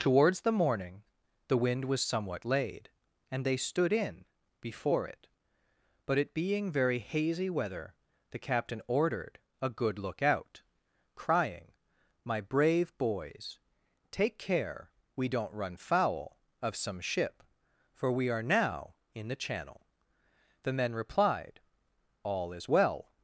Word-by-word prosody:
Towards 145 +7 +6
the 230 - +3
morning, 105 - +1 0.4
the 130 - +4
wind 125 +2 +1
was 135 -1 +1
somewhat 100 -7 -1
laid, 135 +2 -1 0.4
and 130 0 -4
they 135 -1 +3
stood 175 +8 +1
in 95 - -1 0.3
before - - 0
it; - - -15 0.8
but 135 - +2
it 145 - +1
being 195 +4 0
very 130 -4 +3
hazy 165 - -1
weather, 100 - -4 0.4
the - - -7
captain 120 -1 -2
ordered 145 +7 0 0.2
a 130 - +1
good 110 -4 -1
look 95 -2 -6
out, - - +2 0.5
crying, - - 0 0.5
my 115 -2 -1
brave 160 - +3
boys, 105 -4 -4 0.5
take - - 0
care - - -2 0.3
we 130 0 -1
don't 115 -5 -2
run 95 -4 -6
foul - - +1 0.2
of - - -1
some 95 -2 -4
ship, - - -1 0.5
for 130 - 0
we 125 0 +1
are 115 -2 0
now 115 - +2 0.2
in 110 -1 -9
the 130 - -3
channel. 135 - -6 0.8
The 130 - -1
men 125 -3 0
replied, 195 - +1 0.6
all 95 -3 -3
is 85 - -10
well. - - +4
125 Hz, 135 wpm, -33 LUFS, 110-150 Hz, 0.8 s, Towards